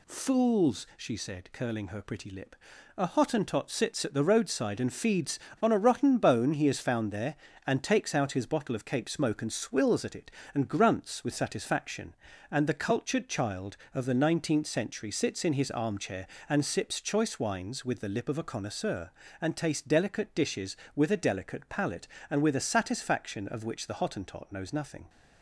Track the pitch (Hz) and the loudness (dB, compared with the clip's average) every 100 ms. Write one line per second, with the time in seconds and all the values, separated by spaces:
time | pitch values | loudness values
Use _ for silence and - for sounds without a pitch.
0 | - - - 262 247 220 156 104 - - | -14 -6 2 4 6 6 4 2 -10 -14
1 | - 110 - 90 - - 120 110 98 104 | -8 -6 -6 -10 -12 -6 -4 -4 -6 -8
2 | - 110 104 95 - - - - - - | -8 -8 -8 -12 -14 -20 -20 -20 -16 -4
3 | 180 - 285 233 170 147 - - 226 - | 0 2 2 2 0 -2 -2 -2 -2 -2
4 | 156 135 151 226 190 - 107 104 127 - | -2 2 4 4 4 -2 -4 0 -2 0
5 | 226 190 - - - - 226 214 226 233 | 0 0 -2 -8 -12 -2 2 6 4 6
6 | 285 247 180 120 127 147 147 131 - 117 | 4 6 6 6 4 4 2 2 0 0
7 | 110 104 127 - - - - 135 - 214 | 0 -2 -4 -6 -20 -8 -2 -2 4 2
8 | - 147 139 135 110 156 - 113 - 131 | 4 0 2 0 0 -2 -2 -6 -2 -4
9 | - - 131 104 113 - - 262 269 175 | -4 -2 0 0 -4 -6 -2 2 4 2
10 | 107 - - - - 147 131 151 220 135 | 0 -10 -16 -20 -4 -2 0 4 4 4
11 | - - 123 - 110 - - 156 - - | -2 -6 -6 -2 -4 -4 -2 -2 -2 -12
12 | 82 - - - - 151 151 160 - 226 | -12 -16 -20 -20 -2 0 2 0 0 0
13 | - 254 - - 120 92 98 - - 139 | 0 -4 -2 -2 -2 -2 -8 -12 -8 -4
14 | 127 123 151 170 - 151 151 - 104 - | 0 4 4 2 2 0 2 -4 -4 -6
15 | 107 - 240 - 180 139 135 - 113 101 | -8 -2 -2 0 0 0 -2 -2 -4 -4
16 | - 92 95 - - 147 143 - - - | -6 -10 -10 -18 0 0 2 -2 -2 -6
17 | - 208 220 - 107 95 92 - 127 113 | -2 0 0 -2 -2 -2 -6 -6 -4 -4
18 | 101 107 117 147 - 113 101 - 220 110 | -2 -4 -2 -4 -4 -6 -6 -4 -4 -4
19 | 82 _ - - 160 - 165 143 123 151 | -6 _ -20 -6 -4 -2 -2 -2 2 2
20 | 196 - - - 143 - 95 - - - | 2 -4 -4 0 0 -2 -8 -10 -10 0
21 | 156 202 139 95 - 139 - - 175 85 | 2 2 2 0 -6 -12 -8 -4 -4 -4
22 | - - - 143 151 131 - 233 - 240 | -12 -20 -2 2 4 2 2 2 2 -4
23 | - 147 - 113 98 113 110 - - 107 | 0 -2 -2 -8 -6 -6 -6 -6 -8 -4
24 | 110 - 92 - - 95 95 151 147 - | -2 -4 -8 -12 -10 -10 -4 -6 -6 -12
25 | 90 _ _ _ | -18 _ _ _